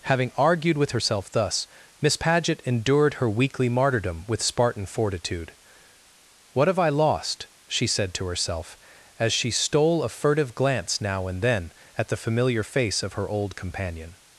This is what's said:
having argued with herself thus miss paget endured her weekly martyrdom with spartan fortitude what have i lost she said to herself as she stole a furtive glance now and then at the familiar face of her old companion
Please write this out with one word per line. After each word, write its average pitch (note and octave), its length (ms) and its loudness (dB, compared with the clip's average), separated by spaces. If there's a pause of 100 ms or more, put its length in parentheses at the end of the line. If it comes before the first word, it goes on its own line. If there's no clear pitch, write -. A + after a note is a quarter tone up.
having B2+ 300 2
argued D#3+ 420 2
with C#3+ 140 0
herself G#2+ 380 -2
thus - 380 0 (340)
miss D3 160 2
paget E3 480 0
endured C3+ 520 4
her A#2+ 140 2
weekly B2+ 380 2
martyrdom A2+ 600 0
with A2+ 140 -2
spartan A#2 440 0
fortitude F#2 680 -4 (1000)
what D3 160 4
have F#3 100 0
i E3 80 2
lost C#3+ 600 0 (200)
she - 180 -2
said G2+ 280 -2
to F#2+ 120 -6
herself F2+ 520 -6 (420)
as A2+ 140 2
she A#2 180 -2
stole D#3 500 2
a A#2+ 80 -2
furtive D3 460 0
glance C3 460 0
now F#2+ 260 -2
and F#2 140 -4
then G2+ 320 0 (240)
at A2+ 100 -2
the - 80 -2
familiar A#2 480 0
face A#2 400 -2
of G2 100 -8
her G2 140 -4
old G#2 300 -4
companion F2 580 -8 (240)